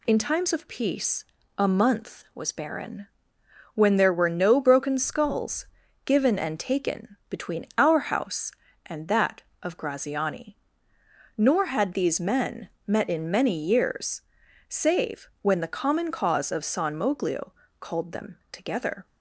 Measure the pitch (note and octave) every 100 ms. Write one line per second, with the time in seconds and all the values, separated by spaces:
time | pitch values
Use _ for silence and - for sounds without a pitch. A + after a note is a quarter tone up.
0 | - A3 - D#4+ F4+ E4 - - G#3+ G3
1 | - - - _ _ - G3+ F#3+ A#3+ A#3+
2 | - - - - - - - F3+ - F#3+
3 | G3+ _ _ _ _ - - - G#3 G3
4 | F#3+ F3 E3+ E3+ F#3+ C4+ C4 B3+ C4 C4+
5 | - - D4 D#3 - - - _ _ _
6 | - C#4 C4 G#3 D#3 D#3+ - C#4 - -
7 | - - _ - - E3 - - C#4+ D#4+
8 | - - - - - - _ _ - D#3+
9 | D#3+ A3 - - _ _ F3+ E3+ D3+ C#3
10 | D3 D3 D#3 - - _ _ _ _ _
11 | _ _ _ - A3 E4+ F4+ B3+ G3 F#3
12 | F3 - F3 C4 E3 - - _ - G#3+
13 | - E3 D#3+ F3 G3+ E3 D#3 A#3+ - -
14 | - - _ _ _ _ _ - D4+ F4+
15 | - - - _ G3 F3+ E3 - C4+ D#4
16 | E4+ - F3+ D3+ C#3+ D#3+ - - D#3 D3+
17 | A3 D4 D#3+ C3+ - _ _ _ - E3+
18 | F3 E3+ - F3 _ - - G3+ - -
19 | - _